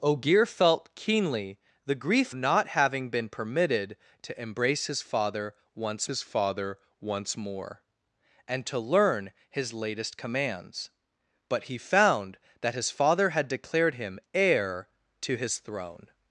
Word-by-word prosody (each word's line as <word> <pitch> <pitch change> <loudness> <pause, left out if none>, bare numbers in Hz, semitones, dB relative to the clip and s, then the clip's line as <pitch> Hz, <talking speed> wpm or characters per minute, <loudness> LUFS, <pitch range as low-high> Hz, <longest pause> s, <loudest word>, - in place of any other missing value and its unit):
Ogier 150 - +5
felt 170 -7 +3
keenly 130 - -1 0.3
the 140 0 0
grief 205 - +2
not 135 +12 +3
having 135 -2 +2
been 115 -2 -2
permitted 110 - -1 0.3
to - - -10
embrace 125 +5 0
his 145 -3 -2
father 105 0 -3 0.2
once 110 0 -4
his 135 -4 -3
father 100 0 -2 0.2
once 100 -1 -4
more, 100 -3 -9 0.7
and 130 -1 -4
to - - -3
learn 120 - +3 0.2
his 130 -5 -4
latest 110 0 -5
commands; 125 -6 -4 0.6
but - - -1
he 125 - -7
found 145 - +4 0.2
that 120 0 -1
his 120 -2 0
father 170 +7 +4
had 150 -5 0
declared 160 +3 +1
him 105 -4 -8
heir 100 - +3 0.3
to - - -1
his - - -2
throne. 85 -1 -11
125 Hz, 135 wpm, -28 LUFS, 105-150 Hz, 0.7 s, Ogier